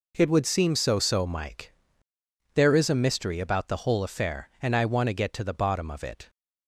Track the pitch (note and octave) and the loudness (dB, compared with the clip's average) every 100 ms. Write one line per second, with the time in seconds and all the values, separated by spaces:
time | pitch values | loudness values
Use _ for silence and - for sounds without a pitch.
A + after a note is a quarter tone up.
0 | _ - D#3+ D#3+ C3+ - F3+ D3+ - G#2 | _ 0 4 4 2 0 2 2 0 0
1 | - G#2 F2+ E2+ D2 - - _ _ _ | 0 0 -2 -4 -8 -10 -20 _ _ _
2 | _ _ _ _ _ - D3 D3+ D3+ C3+ | _ _ _ _ _ 4 6 6 4 2
3 | B2+ - G2 E2+ F#2 G2 - F#2+ - A2 | 2 0 -4 -6 -2 -2 -2 -4 0 0
4 | F#2+ - F#2+ C#2+ - _ C3 A#2+ A2+ A#2+ | -2 -4 -4 -6 -12 _ -2 0 0 0
5 | A#2+ G2 G#2 - F#2+ F2+ G2 F#2 D#2+ D2 | -2 -2 -4 -4 -8 -2 -2 0 -6 -8
6 | B1+ A1+ - _ _ _ | -10 -12 -20 _ _ _